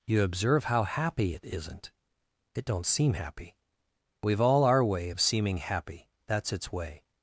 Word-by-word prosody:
You 110 -3 +3
observe 110 +11 +1
how 120 -2 +2
happy 110 - -2
it 80 - -14
isn't?' - - -10 0.6
'It - - -6
don't 90 -1 -3
seem 150 -3 +3
happy.' - - -10 0.7
'We've 105 +1 0
all 135 +3 +6
our 130 0 +6
way 90 -4 -2
of 90 +1 -9
seeming 105 -3 +3
happy, - - -7 0.2
that's 105 -1 -2
its 95 -3 -6
way. 75 -5 -8
105 Hz, 165 wpm, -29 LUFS, 90-125 Hz, 0.7 s, all